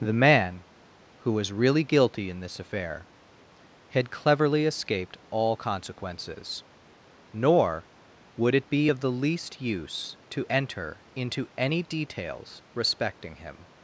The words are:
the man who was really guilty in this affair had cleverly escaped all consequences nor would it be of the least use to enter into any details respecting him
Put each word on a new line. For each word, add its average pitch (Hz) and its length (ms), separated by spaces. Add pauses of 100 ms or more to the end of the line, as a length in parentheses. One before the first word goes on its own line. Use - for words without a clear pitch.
the 110 100
man 113 500 (540)
who 117 160
was 101 200
really 131 300
guilty 120 480
in 90 80
this 90 200
affair 90 480 (840)
had 123 200
cleverly 151 560
escaped 104 500 (140)
all 113 260
consequences 90 1080 (680)
nor 113 540 (500)
would 120 200
it 139 120
be 147 220
of 135 120
the 135 120
least 143 480
use 104 560 (140)
to - 180
enter 120 560 (100)
into 127 340 (100)
any 151 240
details 110 800 (120)
respecting 104 640
him 80 320 (160)